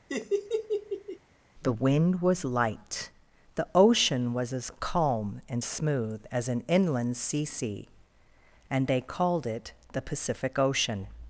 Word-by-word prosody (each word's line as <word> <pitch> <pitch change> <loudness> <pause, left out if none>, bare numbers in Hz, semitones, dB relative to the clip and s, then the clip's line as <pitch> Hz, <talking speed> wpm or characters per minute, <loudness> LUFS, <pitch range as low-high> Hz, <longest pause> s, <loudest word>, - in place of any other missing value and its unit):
The 130 - +3
wind 150 +10 +3
was 180 -2 +3
light, 120 -5 -2 0.5
the - - -1
ocean 175 - +7
was 125 +1 -3
as 125 -1 -4
calm 130 - 0
and 120 -1 -3
smooth 115 -7 -2
as 125 0 -2
an 120 -1 -2
inland 145 -10 +3
sea 150 +5 -1
sea, 115 -9 -6 0.8
and 135 -1 +1
they 130 -2 +3
called 175 +3 -1
it 115 0 -6 0.2
the - - -2
Pacific 130 +1 -4
ocean. 130 -7 +2
130 Hz, 120 wpm, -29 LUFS, 120-155 Hz, 0.8 s, ocean